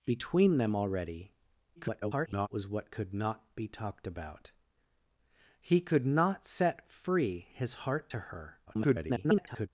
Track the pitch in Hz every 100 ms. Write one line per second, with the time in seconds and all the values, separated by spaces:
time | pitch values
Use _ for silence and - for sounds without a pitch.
0 | - 120 - 175 196 147 110 104 101 95
1 | 85 82 90 _ _ _ _ - 117 110
2 | 104 135 - 101 101 107 98 104 - -
3 | 95 101 110 110 _ - 110 - 107 -
4 | 95 85 78 73 - _ _ _ _ _
5 | _ _ _ _ _ _ - 175 175 151
6 | 127 147 180 190 - - 175 - _ -
7 | - 185 117 87 - - 123 - - 147
8 | - 117 - 87 78 - - 107 107 120
9 | 80 117 147 208 - - 107